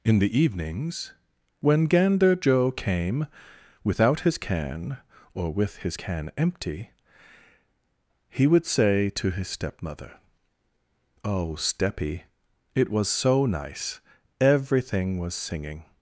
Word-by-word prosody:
In 110 -2 +5
the 100 +2 +2
evenings, 125 - -1 0.5
when 150 +2 +4
Gander 185 +3 +5
Joe 130 -7 +3
came 100 - -2 0.6
without 120 +8 +3
his 170 -2 +1
can, 85 - -5 0.4
or 85 -4 -4
with 105 +2 -2
his 90 -3 -5
can 80 -3 -6
empty, 165 - -3 1.4
he 135 - +3
would 170 +2 +5
say 100 -1 +3
to 100 -1 -2
his 95 0 -5
stepmother: - - -9 1.1
"Oh, 90 -6 -3
steppy! 75 0 -2 0.5
it - - +3
was 105 -2 0
so 130 +1 +3
nice; 75 -8 -5 0.4
everything 130 -9 +2
was 85 0 -5
singing." 75 -2 -7
105 Hz, 110 wpm, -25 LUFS, 85-140 Hz, 1.4 s, In